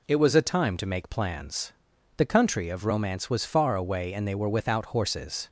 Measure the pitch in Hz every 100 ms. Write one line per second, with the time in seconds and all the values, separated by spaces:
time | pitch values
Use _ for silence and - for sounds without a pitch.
0 | - 147 147 151 - 180 135 87 98 92
1 | - - 98 139 69 - - _ _ _
2 | _ - 151 214 240 110 85 90 104 107
3 | 104 95 - 117 - 160 147 98 90 92
4 | 90 98 101 98 104 107 120 110 - 120
5 | 101 - 101 - -